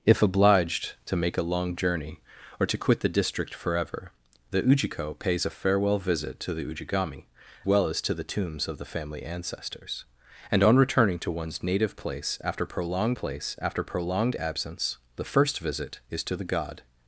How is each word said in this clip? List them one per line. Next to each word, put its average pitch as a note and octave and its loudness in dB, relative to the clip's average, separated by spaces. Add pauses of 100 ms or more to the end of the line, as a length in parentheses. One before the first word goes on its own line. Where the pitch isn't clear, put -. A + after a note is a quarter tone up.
If A2 6
obliged G2 4 (120)
to - -2
make E2+ 0
a F2 0
long F2 -2
journey, F2 -2 (380)
or G2 2
to G2+ -4
quit - 2
the G2 0
district F2 -2
forever, F2 -4 (380)
the F#2 0
Ujiko G2+ 2
pays F2+ 0
a E2 -2
farewell G2+ 2
visit D2+ -2
to F2 -4
the D#2+ -4
Ujigami, D2 -4 (400)
well G2 4
as D#2+ -2
to F#2+ -2
the D#2+ -4
tombs E2 -4
of D2+ -6
the E2+ -8
family D2+ -6
ancestors; - -10 (480)
and G2 6
on A2 8
returning A#2+ 4
to F2 -2
one's E2 -4
native G2 0
place D2 -6
after F2 -2
prolonged F#2 -2
place D2 -6
after F2 -2
prolonged F2+ -2
absence, - -6 (160)
the - -6
first - 2
visit D2 -4 (100)
is E2+ -4
to F2+ -2
the F#2 -6
god D#2 -4 (240)